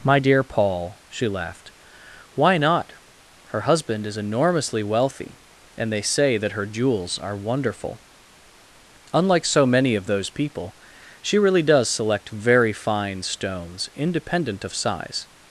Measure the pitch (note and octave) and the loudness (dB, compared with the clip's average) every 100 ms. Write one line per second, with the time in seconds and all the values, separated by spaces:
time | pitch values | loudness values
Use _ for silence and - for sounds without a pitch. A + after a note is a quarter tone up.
0 | C3+ C#3 C3+ C3+ C3 - G2+ F2+ F2 - | 4 4 4 2 2 0 0 0 -8 -12
1 | - - A#2 G2 E2 - - - - - | -18 -4 -4 -4 -8 -12 -20 -20 -20 -20
2 | - - - - D#3+ F3+ D3 E3+ - - | -20 -20 -10 2 4 4 2 2 -2 -16
3 | - - - - - A2 G#2 E3 - G#2+ | -20 -20 -20 -20 -8 -4 2 0 0 -6
4 | G#2+ G#2+ G#2 A2 E3 E3+ - A2+ G#2 A2 | -6 -6 -4 0 0 0 -2 -4 0 0
5 | C#3 - - - - - - - A2+ G#2+ | 0 -4 -16 -16 -20 -20 -20 -8 -4 -2
6 | - - C#3+ A2 G#2 G#2 G2+ G#2+ C3 G#2+ | -2 0 2 2 -2 -4 -6 -2 0 0
7 | F2 - F2+ G2+ G2+ C3+ B2 - - - | -4 -8 -6 -6 -4 -2 -4 -4 -10 -10
8 | - - - - - - - - - - | -18 -20 -20 -20 -20 -20 -20 -20 -20 -20
9 | - C#3 F#3+ F3 - D#3 C3 B2 C3+ G#2+ | -2 0 4 2 4 4 4 4 2 0
10 | F#2+ G2+ F#2 - D3 - F2+ - - - | 0 -2 -4 -6 -6 -6 -12 -14 -20 -20
11 | - - - G#3 G3+ F#3 D3+ D3 A2+ - | -20 -12 0 2 4 4 6 4 4 -2
12 | A2 G#2 - G#2+ A2+ B2 A2+ G2+ - G#2 | 0 -2 -4 -4 4 6 4 0 -2 -2
13 | G2+ F#2+ F#2 - G2 F#2 E2+ F2+ - - | -2 -6 -8 -6 -6 -6 -10 -10 -10 -4
14 | D#3 E3 - F3 C3+ G2+ F#2+ - A#2 F2+ | -2 -2 -2 -2 -2 -6 -8 -4 -4 -4
15 | - - - - - | -8 -10 -12 -20 -20